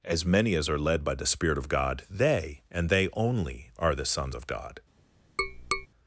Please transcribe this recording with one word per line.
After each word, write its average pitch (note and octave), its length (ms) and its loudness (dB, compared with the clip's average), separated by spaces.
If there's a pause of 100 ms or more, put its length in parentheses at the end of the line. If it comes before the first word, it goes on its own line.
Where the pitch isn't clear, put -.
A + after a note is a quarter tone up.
As E2+ 220 0
many G2 300 4
as D2+ 120 2
are D2+ 120 0
led D#2 240 2
by C#2+ 120 0
the - 100 -6
Spirit D#2 320 2
of C2+ 120 -6
God, C2+ 400 0
they," G2 520 0 (100)
and E2+ 160 0
they F#2+ 260 4
only," G#2 640 -2
are D#2+ 160 2
the C2+ 120 -4
sons C2+ 280 -4
of B1 140 -10
God." - 340 -10 (1300)